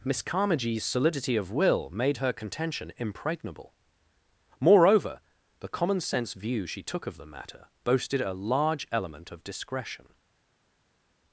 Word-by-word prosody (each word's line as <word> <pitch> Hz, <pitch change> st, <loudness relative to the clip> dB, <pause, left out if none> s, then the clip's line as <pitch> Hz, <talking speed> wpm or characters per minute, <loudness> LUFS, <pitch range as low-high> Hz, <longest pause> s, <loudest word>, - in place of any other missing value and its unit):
Miss 130 Hz, -3 st, -1 dB
Carmagee's 150 Hz, -, 0 dB
solidity 130 Hz, -2 st, +1 dB
of 100 Hz, -3 st, -2 dB
will 155 Hz, -, +2 dB
made 130 Hz, +9 st, 0 dB
her 130 Hz, -2 st, 0 dB
contention 150 Hz, +8 st, -6 dB
impregnable. 120 Hz, +9 st, -6 dB, 0.8 s
Moreover, 200 Hz, +3 st, +7 dB, 0.4 s
the -, -, -9 dB
common 185 Hz, +2 st, 0 dB
sense 120 Hz, -7 st, -2 dB
view 110 Hz, +1 st, -4 dB
she -, -, -7 dB
took -, -, -6 dB
of -, -, -7 dB
the 70 Hz, -, -15 dB
matter 75 Hz, -1 st, -15 dB, 0.2 s
boasted 130 Hz, +2 st, +1 dB
a 95 Hz, -, -2 dB
large 135 Hz, +11 st, 0 dB
element 85 Hz, -8 st, -4 dB
of 85 Hz, -1 st, -14 dB
discretion. -, -, -8 dB
125 Hz, 130 wpm, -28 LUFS, 105-160 Hz, 0.8 s, Moreover